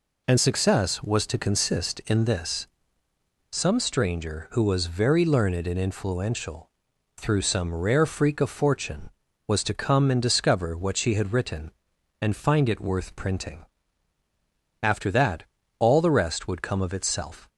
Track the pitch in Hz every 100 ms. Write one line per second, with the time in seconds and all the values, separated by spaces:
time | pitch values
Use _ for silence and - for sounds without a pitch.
0 | _ _ - 127 135 - - 180 92 -
1 | 104 104 - - - 101 - 92 - -
2 | - 110 113 98 - - - _ _ _
3 | _ _ _ _ _ - 165 240 - -
4 | 98 85 80 78 - 120 104 92 85 85
5 | 117 165 170 139 98 87 85 90 95 -
6 | 98 90 101 90 - 76 - _ _ _
7 | _ - - 101 - 98 87 82 95 139
8 | 160 - 147 147 147 - 147 135 - 76
9 | - _ _ _ - 104 - 104 - 139
10 | 139 127 120 - - 107 85 82 98 95
11 | 123 104 98 123 - 82 78 _ _ _
12 | _ _ 107 104 - 151 127 101 98 92
13 | - - 98 95 - 78 - _ _ _
14 | _ _ _ _ _ _ _ _ 110 104
15 | 101 104 135 80 - _ _ _ 113 147
16 | 170 131 85 - - 90 - 98 92 95
17 | - - 82 - -